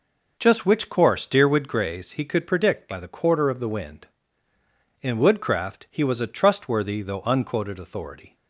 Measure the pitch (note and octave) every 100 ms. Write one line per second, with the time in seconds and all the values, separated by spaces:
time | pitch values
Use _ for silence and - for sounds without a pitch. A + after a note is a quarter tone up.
0 | _ _ _ _ A#3 A3+ F#3 A3 - -
1 | D3+ F2+ - C3+ C#3 D3 C3+ A#2 F#2 F2
2 | - - C#3+ E3+ E3 F3+ G#3+ - _ F#2
3 | F2 - E3 D#3+ C#3+ B2 A#2 G#2+ D2+ D2+
4 | - _ _ _ _ _ _ _ _ _
5 | C3 A2+ D3+ G#3+ - F#2 F#2+ - - -
6 | C#3+ A#2 A#2 - G3 G3 - A2 G2+ G#2
7 | F#2+ G2 A2+ C3 A#2 A2+ G2+ F#2 F2 G2+
8 | D2+ C#2 - _